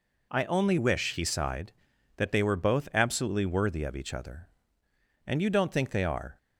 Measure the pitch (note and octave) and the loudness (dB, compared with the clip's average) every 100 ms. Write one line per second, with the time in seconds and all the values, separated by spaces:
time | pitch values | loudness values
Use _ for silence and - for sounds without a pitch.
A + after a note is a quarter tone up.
0 | _ _ _ B2 - F3 G3 F3+ A#2 E2 | _ _ _ -4 0 2 2 4 4 2
1 | - - E2+ - C#2 C2 F2 _ _ _ | 0 -2 -2 0 -2 -2 -10 _ _ _
2 | _ - G2+ G#2+ G#2 G2 G#2 C3 - G#2+ | _ -4 0 2 2 2 2 2 0 2
3 | A#2+ - A#2 G2+ F#2+ F2+ G#2 D#2+ D2 C2+ | 2 0 -2 0 0 0 0 -2 -4 -6
4 | C2+ B1+ B1 C#2 F2 _ _ _ _ _ | -8 -8 -10 -14 -18 _ _ _ _ _
5 | _ _ - C#3+ G#3 G3 E3+ D3 C3 G#2+ | _ _ -6 -2 2 2 2 0 0 0
6 | F2+ C2 - - _ | 0 -2 -6 -16 _